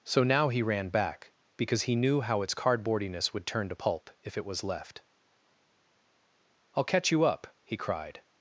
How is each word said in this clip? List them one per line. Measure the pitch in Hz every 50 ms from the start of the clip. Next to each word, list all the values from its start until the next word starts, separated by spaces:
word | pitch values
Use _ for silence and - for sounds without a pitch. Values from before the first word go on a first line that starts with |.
| _
So | - - 135 127
now | 127 131 143 156 139
he | 120 123
ran | 113 110 104 101 98 92
back, | 92 107 101 82 76 - - - _ _ _ _ _
because | - 120 - 127 113 -
he | - 120
knew | 117 123 135 143 143
how | 120 110 113 104
its | 98 - -
cardboardiness | - - 127 123 113 101 113 110 107 101 95 90 85 - - -
would | 101 -
turn | - - 117 101 92
to |
pulp | 90 - - 110 85 80 _ - - _
if | _ 104 -
it | - 87
was | 98 95 -
left. | - 98 92 78 76 - - - _ _ _ _ _ _ _ _ _ _ _ _ _ _ _ _ _ _ _ _ _ _ _ _ _ _ _ _ _ _ _ _ _ _ _
"I'll | 139 135
catch | - - 185 180 -
you | 170 156 160
up," | 143 - - - - _ _ _
he | - 113
cried. | 104 - - 92 78 80 78 - - _ _ _ _